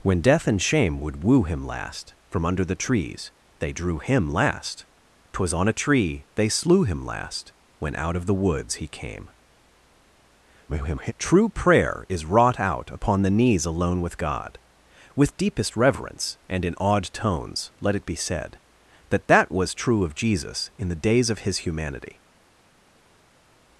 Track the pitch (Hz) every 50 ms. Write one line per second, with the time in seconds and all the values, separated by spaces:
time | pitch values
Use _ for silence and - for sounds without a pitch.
0 | - 98 92 87 78 127 143 165 - 143 113 92 - - - 156 120 82 73 69
1 | 73 76 69 71 78 107 135 135 92 76 82 67 67 65 62 60 50 - - -
2 | - - - _ _ _ - - - - 95 87 92 82 92 - - - 131 104
3 | 76 55 50 - - - _ _ _ _ _ _ - 73 71 - 85 87 85 76
4 | - - 131 131 85 73 71 92 139 131 - - - - - - - _ _ _
5 | _ _ _ _ _ _ - - 95 82 82 82 95 110 110 - - 147 143 131
6 | 101 80 71 69 - _ _ - 107 110 - - - 165 175 196 180 104 80 69
7 | 64 58 57 52 50 - - - - - _ _ _ _ _ _ - 73 - -
8 | 76 82 85 90 87 95 101 95 98 95 78 65 58 - - - 80 - - -
9 | - 58 52 50 50 - _ _ _ _ _ _ _ _ _ _ _ _ _ _
10 | _ _ _ _ _ _ _ _ _ _ _ _ _ - - 76 69 78 76 65
11 | - - - - - - 165 190 226 214 - - - 175 170 127 85 64 50 -
12 | - - 92 82 78 78 95 117 120 123 123 - 104 95 73 62 65 - 65 -
13 | - - 101 98 98 95 98 110 123 127 110 85 - 85 78 85 90 87 90 90
14 | 87 85 - - 87 76 67 57 50 - - - _ _ _ _ _ _ _ -
15 | - - _ 131 143 - _ - 185 208 - - 104 - - 107 120 139 117 71
16 | 58 - - - - - - _ _ - 92 92 87 87 82 - 92 101 104 104
17 | 90 - - - - 110 90 73 58 50 - - - - _ _ - 101 101 98
18 | - - 85 - - - 92 76 - - - - _ _ _ _ _ _ _ _
19 | _ _ - 117 - - 160 208 - - - 95 90 85 - - - 123 117 104
20 | 92 78 71 - - 113 104 85 - 52 - - - - _ - - 87 87 78
21 | - 107 113 123 123 113 107 - - 101 92 - - 90 80 78 80 73 67 58
22 | - - - _ _ _ _ _ _ _ _ _ _ _ _ _ _ _ _ _
23 | _ _ _ _ _ _ _ _ _ _ _ _ _ _ _